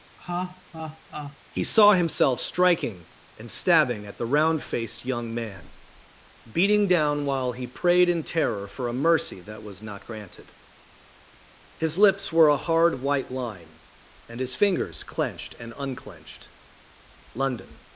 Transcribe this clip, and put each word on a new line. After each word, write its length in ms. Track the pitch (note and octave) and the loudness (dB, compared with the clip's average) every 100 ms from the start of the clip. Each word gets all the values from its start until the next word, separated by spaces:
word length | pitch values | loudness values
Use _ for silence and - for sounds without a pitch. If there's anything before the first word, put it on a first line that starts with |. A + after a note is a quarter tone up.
| _ - - F3 F3+ - - D#3+ D#3+ C#3+ - D#3 D3 - - | _ -16 -6 -4 -6 -10 -16 -10 -10 -12 -14 -10 -10 -12 -8
He 120 | - | 0
saw 300 | F3+ - G#3 | 4 6 6
himself 460 | F#3 E3+ - D3 B2 | 6 2 4 2 2
striking 680 | - - F3+ F3 B2 F2+ E2+ - - - | -2 2 2 2 -2 -8 -18 -20 -20 -10
and 140 | A#2 | -2
stabbing 560 | - - E3 C3+ G#2+ G#2 | 0 4 4 2 -2 -8
at 120 | - | -6
the 80 | A#2 | 0
round 360 | C#3+ D#3+ D#3+ | 2 2 0
faced 420 | - A#2+ A2+ - | -2 -4 -4 -4
young 300 | B2+ A#2+ A#2 | -4 -4 -4
man 380 | A#2 A2+ G2 - - - - - - - - A2+ | -4 -6 -10 -16 -18 -20 -20 -20 -20 -20 -20 -6
beating 380 | A2 G3+ G#3 | 0 2 4
down 400 | G3 F3 D3+ D3 | 4 2 2 0
while 260 | C#3+ C3+ B2+ | 0 0 -2
he 160 | B2+ B2 | -4 -8
prayed 400 | - F3+ F3+ F3 | 0 2 4 4
in 160 | E3+ | 2
terror 460 | D3 E3 C#3 G#2 G2+ | -2 0 0 -2 -6
for 180 | - A#2+ | -4 -4
a 60 | |
mercy 480 | B2 D#3+ E3 - F#2+ | 0 2 2 0 -8
that 200 | F2+ A2 | -10 -10
was 200 | G#2+ F#2 | -10 -10
not 240 | A2 G2+ | -10 -10
granted. 500 | - A2 G2 - - - - - - - - - - - - - - - | -8 -10 -10 -14 -20 -20 -20 -20 -20 -20 -20 -20 -20 -20 -20 -20 -20 -4
His 180 | D#3+ F3 | -2 4
lips 340 | G3+ F#3+ - | 4 4 -2
were 180 | E3 D#3 | 4 6
a 80 | C#3+ | 4
hard 440 | - E3 E3+ C#3 | 0 2 2 2
white 300 | C3+ C#3+ B2+ | 0 -2 -2
line 480 | C3 A#2+ F#2+ E2 - - - - - - | -4 -4 -8 -16 -20 -20 -20 -20 -20 -12
and 120 | A#2 | -6
his 140 | B2+ | -4
fingers 520 | - G3+ D#3+ F#2+ - | 2 2 2 -2 -6
clenched 500 | - - C3 F2+ - - | -6 -2 -2 -4 -12 -10
and 120 | A#2 A#2 | -12 -6
unclenched. 720 | C#3 B2 G#2 E2 - - - - - - - - - - - | -6 -6 -10 -14 -14 -16 -18 -20 -20 -20 -20 -20 -20 -20 -14
London 480 | A#2 C3+ A#2 F#2 - - | -4 -2 -2 -10 -18 -20